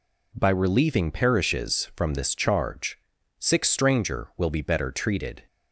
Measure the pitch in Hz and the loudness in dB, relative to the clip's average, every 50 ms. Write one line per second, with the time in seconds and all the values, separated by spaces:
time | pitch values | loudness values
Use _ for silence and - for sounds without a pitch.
0 | _ _ _ _ _ _ - - 98 98 95 92 95 92 95 120 156 160 - 107 | _ _ _ _ _ _ -4 0 2 2 4 4 2 4 4 2 2 2 2 0
1 | 85 78 - - 127 123 127 98 80 - - 65 57 55 - - - - - - | 0 0 0 2 2 4 4 4 2 0 -2 -4 -4 -4 -4 -6 -6 -8 -4 -4
2 | 85 78 71 69 65 - - - - - 104 92 67 53 50 - - - - _ | -2 -2 0 -2 -2 -4 -4 0 0 2 2 2 0 -2 -6 -8 -8 -10 -10 _
3 | _ _ _ _ _ _ _ _ - - 170 160 - - - - 135 135 135 123 | _ _ _ _ _ _ _ _ -2 0 0 0 2 0 0 2 2 2 2 2
4 | 95 - - 58 55 - _ - 90 82 76 78 73 - 85 76 71 65 - - | 0 -2 -4 -6 -8 -10 _ -2 -2 0 0 -2 0 0 0 0 0 -4 -4 -4
5 | - 113 101 92 69 60 57 - - _ _ _ _ _ | -2 -2 -2 -2 -4 -6 -10 -12 -20 _ _ _ _ _